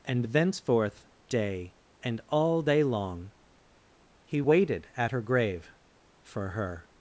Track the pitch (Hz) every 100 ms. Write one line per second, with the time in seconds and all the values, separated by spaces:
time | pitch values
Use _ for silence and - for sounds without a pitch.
0 | - 123 117 139 175 180 - 117 104 -
1 | - _ _ 120 104 92 90 _ _ _
2 | 127 113 - 151 160 165 151 147 143 110
3 | 98 87 95 _ _ _ _ _ _ _
4 | _ _ _ 147 139 165 180 92 - -
5 | 117 127 107 127 110 87 - - _ _
6 | _ _ - 110 98 98 95 85 - _